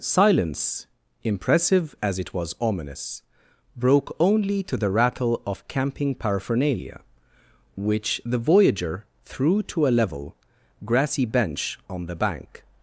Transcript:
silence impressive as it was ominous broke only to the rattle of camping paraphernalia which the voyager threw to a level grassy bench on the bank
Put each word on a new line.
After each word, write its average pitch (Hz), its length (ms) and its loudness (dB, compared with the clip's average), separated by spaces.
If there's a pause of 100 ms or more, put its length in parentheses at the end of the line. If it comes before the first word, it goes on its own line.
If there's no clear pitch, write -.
silence 165 840 0 (360)
impressive 156 760 0
as 98 160 -2
it 92 160 -6
was 85 260 -4
ominous 85 640 -4 (560)
broke 135 420 2
only 202 440 2
to - 120 -4
the 107 140 0
rattle 117 560 0
of - 220 -6
camping 139 480 -2
paraphernalia 110 840 -2 (760)
which 107 500 0
the 120 120 -2
voyager 117 680 2 (200)
threw 180 360 0
to 156 280 0
a 123 60 4
level 80 420 -2 (480)
grassy 127 400 0
bench 110 520 -2 (120)
on 90 160 -6
the 85 100 -6
bank 85 480 -4 (200)